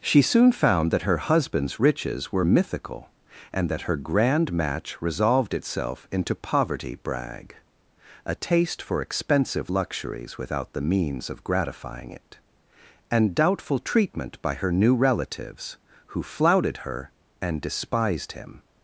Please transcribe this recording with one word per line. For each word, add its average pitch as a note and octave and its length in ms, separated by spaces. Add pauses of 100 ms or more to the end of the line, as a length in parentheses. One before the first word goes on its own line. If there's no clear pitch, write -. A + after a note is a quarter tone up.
She - 220
soon A#3+ 280
found F2+ 380
that E2+ 140
her F#2 140
husband's D#2+ 640
riches G#2+ 520
were F#2 140
mythical, E2+ 680 (400)
and F2 180
that D2+ 120
her D#2+ 160
grand A2 560
match' D#2+ 480
resolved G#2+ 520
itself C2+ 560
into F#2+ 240
poverty, D#2 640
brag, A#1+ 640 (680)
a - 80
taste - 460
for D#2+ 220
expensive A2 720
luxuries A#1 680
without C2 360
the C#2+ 80
means D2+ 500
of B1 140
gratifying C2+ 640
it, - 280 (680)
and A2 260
doubtful D3+ 440
treatment - 640
by C#2+ 120
her F2+ 180
new A2+ 240
relatives, D#2 800 (300)
who E2 160
flouted D#3 560
her C2 340 (280)
and E2 200
despised G2 720
him. - 320 (200)